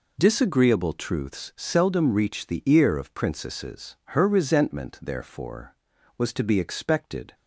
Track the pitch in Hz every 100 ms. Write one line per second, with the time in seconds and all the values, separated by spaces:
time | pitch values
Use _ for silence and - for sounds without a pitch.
0 | _ - 202 220 226 135 127 104 85 -
1 | - 82 69 - - - - 170 185 180
2 | 151 104 104 - - 85 - 156 131 73
3 | 67 - 92 73 - - 64 - - -
4 | - 143 196 202 139 151 147 71 62 -
5 | 69 65 - - 60 57 60 _ _ _
6 | _ - 120 - 107 101 87 - - 156
7 | _ 64 - _